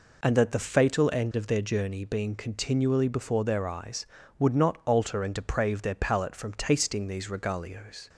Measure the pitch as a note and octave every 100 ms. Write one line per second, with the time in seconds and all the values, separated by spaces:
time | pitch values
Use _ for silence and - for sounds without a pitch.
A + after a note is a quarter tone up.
0 | _ - - A#2+ A2+ A#2 - - C3 -
1 | D3 B2+ A#2 A2+ G#2+ G#2+ G#2 G#2+ G2 F#2+
2 | G2 A2 G#2 G#2 A#2+ G#2+ - C3 C3 C3
3 | C3 B2 - A2+ A2 G#2+ F#2 F2 G2 A2+
4 | - - - _ C3+ C3 D#3+ - - A#2
5 | A2 G#2 G2 G2+ - - G#2+ G#2 G#2 F#2+
6 | - G#2 F#2 - G#2+ G#2 - D3 - G#2
7 | G2 F#2+ G2+ G2 G2+ F#2 E2+ F#2+ G#2+ -
8 | -